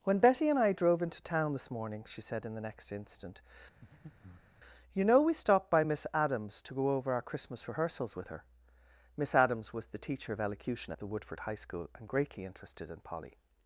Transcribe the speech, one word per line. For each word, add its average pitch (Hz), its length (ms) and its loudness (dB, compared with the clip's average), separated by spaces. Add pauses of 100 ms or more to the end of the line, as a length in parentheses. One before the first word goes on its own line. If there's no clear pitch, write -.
"When 196 140 2
Betty 254 320 6
and 294 80 4
I 214 160 4
drove 175 300 4
into 165 180 -6
town 156 320 0
this 131 160 -4
morning," 110 360 -6
she - 160 -10
said 110 220 -4
in 110 120 -6
the 110 60 -8
next - 300 -8
instant, 101 480 -8 (1500)
"you 190 120 0
know 240 180 8
we 320 120 4
stopped 196 380 4
by 160 100 6
Miss 151 320 0
Adams' 131 520 0
to - 100 -12
go 135 160 2
over 131 240 0
our 120 80 0
Christmas - 440 -6
rehearsals 127 480 -4
with 90 140 -10
her." 78 180 -12 (720)
(Miss 147 200 -2
Adams 120 360 4
was 113 140 -8
the - 140 -12
teacher - 340 -6
of 101 60 -6
elocution 104 520 -4
at 80 100 -8
the 104 80 -10
Woodford 107 340 -8
High 107 180 -6
School 85 380 -8
and 113 100 -16
greatly 131 380 -4
interested - 440 -12
in 80 120 -14
Polly.) 78 360 -12 (280)